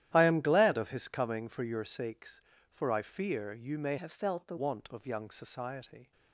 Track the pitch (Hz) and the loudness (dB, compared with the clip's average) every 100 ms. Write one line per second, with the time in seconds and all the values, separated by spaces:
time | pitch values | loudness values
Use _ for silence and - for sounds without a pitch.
0 | _ 165 165 165 147 170 214 120 107 131 | _ 6 8 6 4 6 6 4 -2 -6
1 | - - 117 113 113 - 120 113 107 - | -6 -2 -2 -2 -6 -6 -4 -4 -6 -6
2 | 117 113 - - _ _ _ _ 135 107 | -6 -8 -18 -20 _ _ _ _ 0 0
3 | 104 - 196 131 104 113 120 151 143 143 | -2 -6 -2 -2 -4 -8 -6 -4 -2 -4
4 | 160 - 202 175 - 170 143 110 - 117 | -6 -4 -2 -2 -6 -4 -2 -4 -8 -12
5 | 123 110 107 - 117 - 123 135 - - | -6 -6 -6 -12 -12 -8 -8 -8 -14 -20
6 | 123 _ _ | -20 _ _